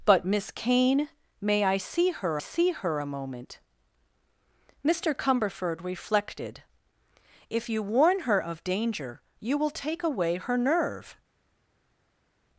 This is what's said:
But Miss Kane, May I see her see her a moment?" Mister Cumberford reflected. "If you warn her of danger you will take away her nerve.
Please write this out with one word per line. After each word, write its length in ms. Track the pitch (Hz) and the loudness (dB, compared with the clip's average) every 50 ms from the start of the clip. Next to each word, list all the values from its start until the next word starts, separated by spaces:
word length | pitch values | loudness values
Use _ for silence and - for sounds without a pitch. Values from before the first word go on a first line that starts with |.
| - | 8
But 200 | - 196 175 - | 6 6 6 6
Miss 260 | 185 202 208 190 - | 0 -2 -2 -2 -6
Kane, 580 | - - - 233 247 247 254 254 269 277 294 294 _ _ _ _ _ _ 196 | -12 -6 0 2 2 4 4 4 2 2 0 -2 _ _ _ _ _ _ 0
May 200 | 208 208 208 208 | 0 2 2 2
I 140 | 190 196 | 2 2
see 340 | 196 - - - 339 349 370 | 0 -2 -4 0 0 2 2
her 260 | 320 - - 170 156 | 0 0 -2 -2 -2
see 340 | 147 - - - - 349 370 | -2 -4 -4 0 2 2 2
her 260 | 330 - - 175 156 | 0 0 -2 -2 -2
a 80 | 147 147 | -2 -2
moment?" 540 | 143 143 139 135 135 131 120 127 _ - - _ _ _ _ _ _ _ _ _ _ _ _ _ _ _ _ _ _ _ _ _ - _ _ | -4 -4 -6 -6 -6 -8 -10 -12 _ -18 -20 _ _ _ _ _ _ _ _ _ _ _ _ _ _ _ _ _ _ _ _ _ -20 _ _
Mister 320 | - 285 339 - - 330 277 | 0 0 0 2 0 -2 -2
Cumberford 720 | - - 269 262 247 226 196 - - 185 175 165 160 170 | 0 0 0 2 2 0 -2 -2 -2 -2 -2 -2 -2 -4
reflected. 800 | 180 180 - - - 214 208 208 - - - 127 110 - - - _ _ _ _ _ _ _ _ _ _ _ _ _ - - - | -6 -6 -6 -2 0 0 0 0 -2 -10 -8 -8 -8 -10 -12 -20 _ _ _ _ _ _ _ _ _ _ _ _ _ -20 -20 -10
"If 220 | _ - 233 - - | _ -4 -4 -2 -2
you 140 | 220 220 208 | -2 -2 -2
warn 380 | 196 214 247 302 349 381 392 | 0 4 4 6 6 4 2
her 200 | 277 247 220 190 | 0 2 0 0
of 220 | - 170 165 160 _ | 0 -2 -8 -6 _
danger 580 | 185 185 208 226 233 214 - 139 123 117 - _ _ _ _ | -2 -2 0 0 -2 -2 -4 -8 -8 -10 -12 _ _ _ _
you 200 | - 226 277 285 | -4 -2 0 0
will 120 | 302 294 | 0 -2
take 320 | 294 - - 294 320 330 | -2 -4 -6 -6 -4 -2
away 340 | - 320 269 208 175 165 175 | -2 -2 0 0 0 0 0
her 200 | 180 - - 247 | -2 -2 -2 0
nerve. 640 | 247 240 262 311 349 254 131 101 98 - - - _ _ _ _ _ _ _ _ _ _ _ _ _ _ _ _ _ _ _ _ _ _ _ _ _ _ _ _ | 0 2 2 2 2 0 -2 -4 -8 -12 -16 -20 _ _ _ _ _ _ _ _ _ _ _ _ _ _ _ _ _ _ _ _ _ _ _ _ _ _ _ _